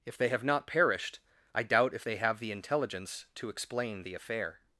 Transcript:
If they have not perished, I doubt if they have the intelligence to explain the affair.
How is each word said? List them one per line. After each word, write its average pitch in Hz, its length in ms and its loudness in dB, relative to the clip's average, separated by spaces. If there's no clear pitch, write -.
If - 120 -12
they 123 120 4
have 120 140 0
not 143 240 2
perished, 156 520 2
I 113 100 2
doubt 120 300 6
if - 120 -8
they 110 140 -2
have 113 220 2
the 110 120 -4
intelligence 104 760 -4
to 117 140 -8
explain 110 540 -6
the 90 140 -8
affair. 92 460 -6